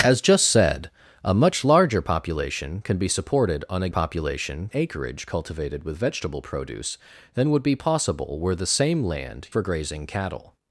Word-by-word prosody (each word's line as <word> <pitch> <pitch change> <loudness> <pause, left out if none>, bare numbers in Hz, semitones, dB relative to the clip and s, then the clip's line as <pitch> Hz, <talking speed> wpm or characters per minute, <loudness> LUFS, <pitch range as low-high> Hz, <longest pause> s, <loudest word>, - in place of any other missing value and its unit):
As 125 0 +6
just 195 +7 +7
said, - - +4 0.3
a 95 - +2
much 175 - +4
larger 150 - +6
population 80 +1 -4
can 100 -3 -1
be 95 - -1
supported - - +1
on 95 0 -3
a 95 - -1
population 80 +1 -3
acreage 155 +4 -4
cultivated 75 0 -6
with 80 -1 -7
vegetable - - -3
produce 70 -1 -7 0.4
than 130 +5 +2
would 145 -3 +3
be 140 0 +3
possible 155 - -1
were 90 +2 0
the 90 +1 -5
same 145 - +3
land 65 - -6
for 110 - 0
grazing 75 -7 -4
cattle. 95 +2 -7
95 Hz, 160 wpm, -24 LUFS, -, 0.4 s, just